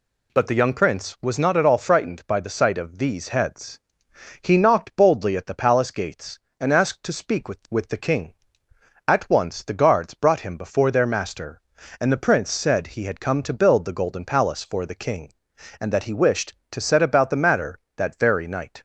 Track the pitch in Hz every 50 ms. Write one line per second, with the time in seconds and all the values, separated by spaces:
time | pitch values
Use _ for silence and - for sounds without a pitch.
0 | _ _ _ _ _ _ _ 131 107 - 120 117 120 127 131 - 196 180 104 95
1 | - - - _ - 127 117 120 151 180 180 170 156 147 127 117 - - 175 160
2 | - 85 87 87 _ - 104 101 90 98 - - 135 110 95 90 85 82 87 90
3 | 131 143 104 87 80 - - 131 107 78 - - - - - _ _ _ _ _
4 | _ _ _ - - - - _ - - 180 180 196 226 233 190 - - _ -
5 | 202 190 156 107 98 104 95 92 - - 92 - - 123 120 127 127 - _ -
6 | 92 80 76 _ - - - _ _ _ _ _ 135 135 147 165 190 - - _
7 | - - 165 - - - 226 156 - - 98 _ _ _ 113 113 101 _ - -
8 | - - 160 113 82 82 _ _ _ _ _ _ _ _ _ _ _ _ _ _
9 | _ - 165 208 - _ 175 120 90 85 - - - - 104 95 139 160 131 87
10 | 85 - - _ - 151 165 - - 98 87 80 87 - - 143 135 135 123 127
11 | 123 120 117 104 95 - - - 82 73 80 _ _ _ _ _ - - - -
12 | 123 131 135 131 - - 220 131 98 - - - - 156 127 98 82 - - 117
13 | 98 98 92 - - 135 135 143 135 - 135 113 190 196 139 104 85 98 87 -
14 | 92 87 - 90 87 - 135 139 120 90 73 - - _ - 95 90 82 92 _
15 | - - 107 82 78 - _ _ _ _ _ _ - - - - 113 110 101 98
16 | - 117 107 107 180 151 98 - - - _ _ _ _ - 123 - - 156 156
17 | 165 143 135 139 135 - 143 139 156 175 147 98 82 69 - _ _ _ _ -
18 | 98 87 _ _ 120 117 107 87 85 85 95 92 78 - _ -